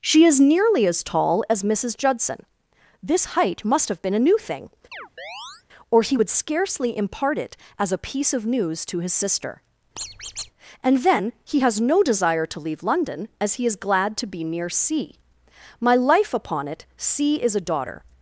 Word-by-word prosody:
She 315 +1 +7
is 295 -5 +7
nearly 325 - +5
as 170 -1 0
tall 80 0 0
as 225 -3 0
Missus 215 +2 -1
Judson. 265 0 -1 0.6
This 345 +4 +1
height 350 -7 -1
must 280 +7 +1
have 200 -6 -5
been 195 +1 -2
a - - +1
new 340 - +5
thing, 440 -1 -10 1.2
or 230 0 +6
he 265 +5 0
would 220 -7 +2
scarcely 310 - -1
impart 275 +9 -2
it - - -7 0.2
as 200 -2 -1
a 185 - 0
piece 280 +9 -2
of 250 -5 -3
news 210 -10 -2
to 175 - -5
his 180 0 -3
sister. 200 +2 -1 1.2
And 260 +1 +4
then 250 - +2
he 290 -3 -1
has 240 -5 +2
no 310 - +4
desire 170 - +1
to 170 - -10
leave 160 +1 -8
London, 230 - -2
as 205 0 0
he 250 -2 -4
is 230 -3 +1
glad 195 +2 -1
to 245 - -3
be 175 -4 -9
near 170 +2 -5
C. 310 - -1 0.6
My 245 +1 +4
life 310 +12 +3
upon - - -4
it, - - -11
C. 295 +1 0
is 240 -3 0
a 205 - 0
daughter. 135 - -5
230 Hz, 180 wpm, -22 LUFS, 190-290 Hz, 1.2 s, She